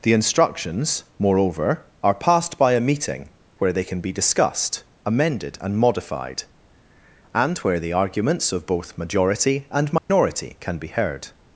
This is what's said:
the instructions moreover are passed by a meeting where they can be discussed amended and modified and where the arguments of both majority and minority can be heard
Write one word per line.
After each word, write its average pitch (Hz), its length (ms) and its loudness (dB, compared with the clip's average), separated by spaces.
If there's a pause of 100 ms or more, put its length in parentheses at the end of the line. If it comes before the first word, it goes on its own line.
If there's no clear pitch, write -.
the 113 100 6
instructions 110 880 0 (160)
moreover 95 680 2 (160)
are 101 140 4
passed 170 420 2
by 127 160 4
a 120 80 2
meeting 120 480 -4 (300)
where 95 140 2
they 90 100 0
can 90 180 -6
be 92 100 -4
discussed - 720 0 (220)
amended 117 560 -2
and 101 160 -2
modified 101 680 -2 (920)
and 147 260 2
where 90 200 0
the 82 140 -4
arguments 98 580 0
of 87 140 -4
both 87 320 -4
majority 98 720 0
and 147 240 -2
minority 160 680 0
can 85 200 -6
be 78 80 -8
heard 80 420 -4 (260)